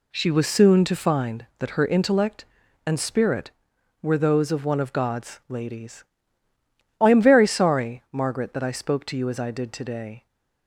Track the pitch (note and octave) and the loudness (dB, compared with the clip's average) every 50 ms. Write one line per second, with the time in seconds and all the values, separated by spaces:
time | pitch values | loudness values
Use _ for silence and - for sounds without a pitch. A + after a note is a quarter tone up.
0 | _ _ _ - - F3 D3+ D#3 D3 - - - G#3 G3 F#3 F#3 F#3 - F3+ - | _ _ _ -4 -4 0 0 0 0 0 4 6 6 8 8 4 2 0 -2 -2
1 | - F3 D3+ C#3 B2+ A#2+ A2 A2+ A2+ _ _ _ C3 - - - D3 - E3+ F3+ | -2 -2 0 0 -2 -6 -8 -12 -14 _ _ _ -10 -6 -2 -2 0 0 0 -2
2 | F#3 - G3 G3 G3+ A3 _ - - _ _ _ _ _ _ _ _ D#3+ D#3+ C#3+ | 0 0 0 0 -2 -2 _ -12 -20 _ _ _ _ _ _ _ _ -4 -4 -4
3 | - - _ A3 A3+ G3+ C3 G2+ - - _ _ _ _ _ _ _ _ _ _ | -6 -4 _ 0 0 0 -2 -4 -8 -14 _ _ _ _ _ _ _ _ _ _
4 | - D3+ D#3+ D3 D#3 D3+ D3+ D3+ D3+ D3 E3 D3 C#3 D3 D3 C#3+ C#3 C3 - C#3+ | -4 -2 -2 0 2 2 2 2 2 0 -4 -4 -2 -4 -2 -2 -4 -4 -4 -4
5 | B2+ A#2+ A#2 A#2+ - - - - _ _ B2+ A#2+ A#2 A#2 A#2 A2+ A#2 A#2 - - | -4 -4 -4 -8 -10 -14 -20 -20 _ _ -10 -10 -10 -10 -12 -14 -16 -18 -20 -20
6 | _ _ _ _ _ _ _ _ _ _ _ _ _ _ _ _ _ _ _ _ | _ _ _ _ _ _ _ _ _ _ _ _ _ _ _ _ _ _ _ _
7 | A3 A3 A#3 A#3 G3+ C4 C#4 B3 G#3+ G3+ - - F#3+ E3+ D3 C3+ A#2+ A#2 A#2+ B2 | 4 6 6 8 8 8 8 8 6 4 2 0 2 2 2 0 -2 -4 -8 -14
8 | _ _ - C3+ C3+ C3 A#2+ B2+ A#2+ G#2 - C3 B2+ B2+ B2 - - - C#3+ C#3 | _ _ -6 -4 -4 -2 -4 -6 -8 -8 -6 -6 -6 -6 -6 -6 -4 -4 -4 -4
9 | - - C#3+ C3 B2+ B2+ B2 B2+ A#2+ A#2+ A#2 C3 B2+ A#2 - - A#2+ B2 A#2 A#2 | -4 -8 -6 -4 -4 -4 -4 -6 -8 -8 -6 -8 -8 -10 -10 -12 -10 -10 -10 -10
10 | A2+ G#2+ A2 A#2+ _ _ _ _ _ _ _ _ _ | -12 -14 -16 -18 _ _ _ _ _ _ _ _ _